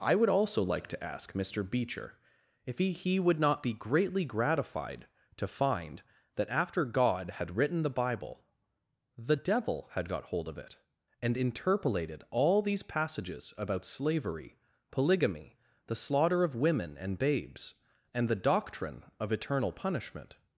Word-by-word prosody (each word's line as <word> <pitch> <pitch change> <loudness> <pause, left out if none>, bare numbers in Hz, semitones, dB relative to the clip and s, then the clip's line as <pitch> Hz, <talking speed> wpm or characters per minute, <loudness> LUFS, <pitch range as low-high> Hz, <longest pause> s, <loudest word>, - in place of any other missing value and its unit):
I - - +5
would 225 +2 +6
also 200 - +4
like 90 -1 -1
to - - -8
ask - - -8
Mister 95 +2 -1
Beecher 120 +5 -4 0.5
if 125 - -7
he 185 +1 +3
he 185 +2 0
would 175 -3 +4
not 145 -1 +4
be 115 -5 -4
greatly 185 - +2
gratified 115 -3 -1 0.3
to - - -2
find 85 - -1 0.3
that - - -1
after 170 0 +1
God 110 -8 +2
had 85 0 -6
written 160 +3 +2
the 145 -4 -2
Bible 125 -3 -2 0.7
the 120 +7 +2
Devil 200 - 0
had - - -3
got - - -5
hold 80 - -3
of 80 - -8
it, - - -14 0.4
and 120 0 +1
interpolated 120 - 0
all 170 - +5
these 205 -1 0
passages 155 0 -4
about 100 -3 -2
slavery, 145 - -2 0.3
polygamy, 130 - +2 0.3
the 115 - -2
slaughter 165 +9 +4
of 150 -8 -3
women 135 - +1
and 95 0 -5
babes 140 0 -1 0.4
and 120 -1 +1
the 115 - +3
doctrine 95 - 0 0.2
of 110 0 -2
eternal 135 +4 0
punishment? 185 - -5
135 Hz, 150 wpm, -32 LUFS, 105-170 Hz, 0.7 s, would